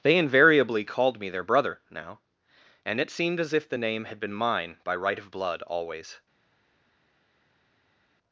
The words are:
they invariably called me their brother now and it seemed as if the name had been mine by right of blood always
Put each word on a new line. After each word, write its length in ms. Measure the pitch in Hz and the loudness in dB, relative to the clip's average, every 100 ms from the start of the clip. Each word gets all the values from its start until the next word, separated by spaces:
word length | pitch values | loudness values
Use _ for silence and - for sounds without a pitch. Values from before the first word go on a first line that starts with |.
they 140 | 139 175 | 4 4
invariably 640 | 151 131 160 151 117 110 | 4 6 8 8 4 -2
called 360 | 101 - 127 104 | -4 0 0 0
me 100 | 98 | -8
their 140 | 90 | -8
brother 360 | 90 127 113 - _ | 2 2 2 -8 _
now 300 | 82 82 101 _ _ _ _ _ _ | -14 -14 -18 _ _ _ _ _ _
and 160 | 98 110 | -4 -2
it 120 | 156 | -2
seemed 280 | - 170 170 | -2 -2 -2
as 140 | 156 | 0
if 160 | 151 151 | -2 -2
the 80 | |
name 300 | 120 113 110 | -4 -2 -4
had 160 | 110 107 | -8 -8
been 120 | 104 | -8
mine 440 | 101 117 101 85 82 | -2 -2 -2 -6 -10
by 100 | 90 | -6
right 240 | 90 98 101 | -2 -2 -4
of 120 | 101 | -8
blood 320 | 95 92 82 | -6 -6 -6
always 580 | - 87 85 80 80 - _ _ _ _ _ _ _ _ _ _ _ _ _ _ _ _ _ _ _ _ _ | -6 -6 -6 -10 -14 -20 _ _ _ _ _ _ _ _ _ _ _ _ _ _ _ _ _ _ _ _ _